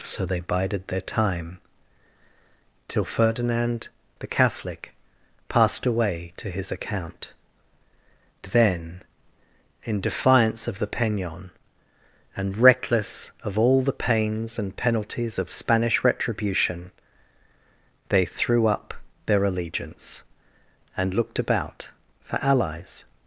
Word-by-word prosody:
So - - 0
they 90 0 -2
bided 95 +2 -2
their 95 0 -2
time, 90 -4 -2 1.3
till - - -1
Ferdinand 120 +1 0 0.3
the - - -9
Catholic - - -1 0.5
passed - - +4
away 100 -9 0
to 105 - -6
his 95 +1 -5
account, 95 -6 -6 1.1
then, 90 -5 +1 0.8
in 105 -4 -2
defiance 115 -1 +3
of 100 - -5
the 105 - -1
Peñon, 95 -6 -3 0.9
and 95 0 -3
reckless 120 -3 +5
of 105 +1 -4
all 130 +3 +5
the 135 0 +1
pains 110 0 -1
and 100 -2 -4
penalties 115 -2 -1
of 95 -1 -3
Spanish 115 0 +3
retribution, 100 -7 0 1.2
they 95 -2 +4
threw 120 +4 +1
up 105 - -2 0.3
their 100 -2 +3
allegiance, 90 -4 -4 0.7
and 95 0 -1
looked 115 - -1
about - - -2 0.4
for - - -2
allies. 95 - 0
105 Hz, 105 wpm, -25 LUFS, 95-115 Hz, 1.3 s, reckless